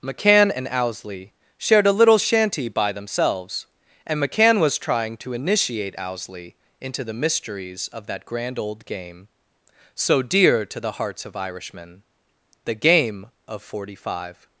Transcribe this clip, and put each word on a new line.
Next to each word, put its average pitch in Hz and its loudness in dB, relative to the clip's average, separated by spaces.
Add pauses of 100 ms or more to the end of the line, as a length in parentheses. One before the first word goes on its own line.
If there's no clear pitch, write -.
McCann 208 4
and 127 -4
Owsley 110 -4 (240)
shared 214 4
a 202 6
little 220 6
shanty 208 0
by 104 -2
themselves, 101 -4 (380)
and 151 -2
McCann 220 4
was 151 4
trying 113 -4
to 127 -8
initiate 120 -2
Owsley 92 -10 (240)
into 131 -8
the 113 -6
mysteries 101 -4
of 110 -12
that 101 -8
grand 120 -6
old 107 -6
game 90 -10 (640)
so 143 0
dear 127 4
to - -12
the 110 -4
hearts 104 -6
of 98 -14
Irishmen 92 -10 (640)
the 117 -4
game 113 2 (200)
of 110 -10
forty 101 -10
five. 90 -8 (120)